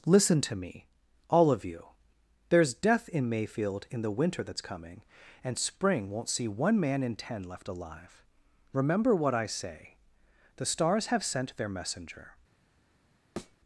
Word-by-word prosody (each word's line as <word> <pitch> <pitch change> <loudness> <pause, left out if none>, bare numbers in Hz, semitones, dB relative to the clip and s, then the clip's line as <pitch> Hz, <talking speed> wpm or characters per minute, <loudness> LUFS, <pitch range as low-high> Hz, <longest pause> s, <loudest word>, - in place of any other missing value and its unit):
Listen 185 -2 +7
to 120 - -2
me, 90 -3 -12 0.4
all 165 -2 +7
of 120 -7 0
you! 85 -3 -11 0.6
There's 170 -6 +6
death 230 - +2
in 140 - -1
Mayfield 105 -3 -4
in 120 - -6
the 110 - -2
winter 155 - -1
that's - - -7
coming, 85 +2 -13 0.4
and 125 -2 -4
spring 180 - 0
won't 110 +3 -7
see 120 - 0
one 210 - +2
man 140 -5 0
in 120 -3 -3
ten 105 0 -9
left 90 +1 -14
alive. 90 -3 -13 0.5
Remember 170 - +3
what 145 - +2
I 115 -1 0
say. 100 - -8 0.6
The - - -7
stars 185 +6 +1
have 235 -6 +1
sent 130 -2 -3
their 110 -4 -4
messenger...." 90 -3 -9
125 Hz, 155 wpm, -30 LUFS, 100-170 Hz, 0.6 s, Listen